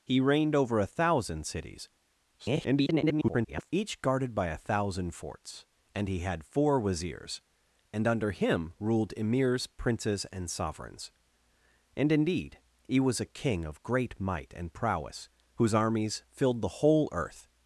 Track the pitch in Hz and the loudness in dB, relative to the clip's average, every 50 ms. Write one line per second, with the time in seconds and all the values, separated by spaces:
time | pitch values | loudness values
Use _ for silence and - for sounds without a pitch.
0 | _ - 127 131 131 135 143 151 156 156 147 143 135 117 117 107 98 - - - | _ 2 2 4 6 6 4 4 4 4 4 2 2 4 4 2 2 2 0 0
1 | 170 170 170 135 104 - 82 78 78 - - 85 - - 50 - - - _ _ | 2 2 2 2 0 -2 -6 -6 -6 -6 -8 -8 -8 -10 -16 -16 -18 -20 _ _
2 | _ _ _ _ _ _ _ _ - - 131 165 - - 135 143 139 147 160 151 | _ _ _ _ _ _ _ _ -4 -2 -2 0 2 2 2 2 2 2 2 2
3 | 156 156 151 156 - 113 - 123 113 - - 78 - _ - 185 220 - - _ | 2 2 0 2 0 2 2 2 -2 -2 -6 -12 -6 _ -2 -2 -2 -2 -8 _
4 | - 135 131 131 131 123 110 104 92 85 78 - - - 107 104 101 101 87 95 | -2 0 0 0 -2 -2 -2 -2 -2 -2 -4 -6 -4 -2 -2 0 0 -2 -2 -4
5 | 90 87 80 - - 76 - - _ - - - - _ _ _ _ _ _ 101 | -4 -6 -6 -8 -12 -12 -14 -14 _ -18 -18 -18 -20 _ _ _ _ _ _ -4
6 | 104 95 95 87 85 95 90 82 80 - - 143 147 147 139 131 107 101 92 80 | -2 -2 -2 -2 -2 -2 -4 -4 -8 -4 0 2 2 4 2 2 2 0 0 0
7 | 87 85 64 50 - - - - _ _ _ _ _ _ _ _ _ _ - 107 | -4 -8 -8 -10 -12 -12 -14 -14 _ _ _ _ _ _ _ _ _ _ -4 0
8 | 110 117 117 113 107 104 92 - 208 254 160 92 82 82 - _ 104 107 113 110 | 2 2 2 2 0 -2 0 0 0 2 2 0 -2 -6 -8 _ -2 2 2 2
9 | 110 95 - - 110 107 117 131 135 127 123 127 - - _ - - 127 117 107 | 2 0 -4 -4 -2 0 2 2 4 2 2 0 -4 -8 _ -4 -2 -2 -2 0
10 | - 110 104 98 - - - 95 90 82 - - 92 78 73 - 62 55 50 - | 0 -2 -2 -2 -4 -8 -8 -8 -8 -8 -6 -4 -4 -4 -6 -8 -14 -16 -14 -16
11 | - - _ _ _ _ _ _ _ _ _ _ _ _ _ _ _ _ _ - | -16 -18 _ _ _ _ _ _ _ _ _ _ _ _ _ _ _ _ _ 0
12 | 135 151 160 151 151 170 185 123 73 69 - - _ _ _ _ _ - 123 131 | 2 4 4 4 4 2 0 -2 -4 -6 -14 -20 _ _ _ _ _ 2 2 4
13 | 135 131 117 - 110 - _ - - 147 107 85 82 78 73 - _ - 120 127 | 4 4 0 0 -4 -6 _ -4 -2 0 0 0 -2 -6 -8 -10 _ -2 0 0
14 | 127 110 - - 98 95 92 76 67 _ - - 87 85 _ - 120 113 98 85 | 0 -2 -4 -4 -4 -2 -2 -4 -6 _ -10 -10 -10 -10 _ -4 -2 0 0 -2
15 | 71 55 - - - _ _ _ _ _ _ - 120 110 110 110 110 113 113 110 | -4 -8 -12 -14 -18 _ _ _ _ _ _ 2 2 4 4 4 4 4 2 0
16 | 107 107 - - _ _ _ - 143 131 120 117 101 92 - - - 147 156 156 | 0 -2 -4 -8 _ _ _ 0 2 2 2 0 -2 -4 -2 4 4 6 6 6
17 | 147 - - 87 78 - - - - _ _ _ _ | 2 0 -2 -4 -4 -4 -8 -18 -20 _ _ _ _